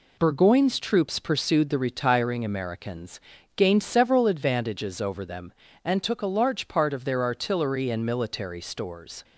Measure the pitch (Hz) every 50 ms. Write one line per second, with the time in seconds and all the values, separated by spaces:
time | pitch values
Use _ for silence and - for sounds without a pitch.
0 | _ _ _ _ 165 160 143 135 180 202 240 269 277 262 - - - - - 185
1 | 151 - - - - - 156 - - - 165 151 156 143 147 135 127 123 - -
2 | - 131 123 123 120 120 120 120 117 104 101 98 92 87 87 - - 104 90 85
3 | 85 90 - - _ - - - _ _ _ - 196 190 202 208 - - - 240
4 | 247 240 262 254 240 214 185 147 135 139 127 123 113 113 104 - 107 98 90 -
5 | 107 98 95 95 98 85 87 90 87 90 _ _ _ - - _ _ 170 185 196
6 | - - 233 - 214 190 190 208 233 269 247 - - _ - 170 151 151 143 131
7 | 127 139 131 127 123 123 120 _ - - 202 175 156 135 135 131 135 123 113 110
8 | 113 117 120 123 117 107 - - 104 90 87 87 - - - - 110 90 85 85
9 | 82 - - - - _ _